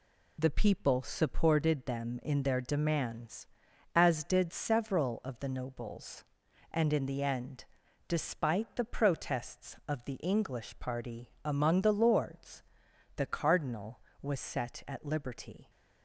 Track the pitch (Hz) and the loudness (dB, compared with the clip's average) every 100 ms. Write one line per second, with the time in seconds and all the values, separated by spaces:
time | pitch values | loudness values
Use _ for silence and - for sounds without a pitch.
0 | _ _ _ - 156 - 208 190 - 127 | _ _ _ -2 2 6 6 6 2 0
1 | - - 151 - 165 151 160 147 - 117 | -2 -2 2 4 6 6 2 0 -2 -4
2 | 117 123 - 143 135 127 123 147 151 151 | -4 -6 -2 0 0 -2 -2 -2 0 0
3 | 123 117 117 - - _ _ _ - 170 | -2 -6 -14 -16 -20 _ _ _ -2 4
4 | 175 156 - 185 175 - - 226 214 185 | 4 4 0 0 0 -6 0 0 2 0
5 | 131 113 131 120 135 131 131 131 110 - | 0 -2 -8 -6 -4 -4 -6 -8 -10 -10
6 | - - _ _ _ _ - - 156 147 | -14 -18 _ _ _ _ -8 -2 0 0
7 | 135 139 139 127 127 131 - - _ _ | 0 -2 -2 -2 -6 -12 -18 -20 _ _
8 | _ 170 - - 156 180 226 - 226 - | _ -4 -4 -2 0 0 -2 -4 -4 2
9 | 214 165 - 127 - - - - - 139 | 2 2 -2 -4 -4 -18 -20 -16 -8 -6
10 | - 135 180 208 208 123 - - - 120 | -6 -6 0 0 0 -6 -8 -10 -6 -6
11 | 117 117 120 _ 151 143 151 180 196 208 | -6 -10 -14 _ -4 0 2 4 2 4
12 | 233 196 117 - - - _ _ _ _ | 4 4 0 -12 -20 -20 _ _ _ _
13 | _ - 139 - 151 180 139 113 101 - | _ -6 -4 0 2 2 0 -6 -8 -14
14 | - - 139 139 - 135 120 - - 135 | -20 -10 -6 -6 -4 -4 -4 -8 -12 -10
15 | 147 151 135 113 - - 135 _ _ _ | -4 -4 -4 -10 -14 -16 -20 _ _ _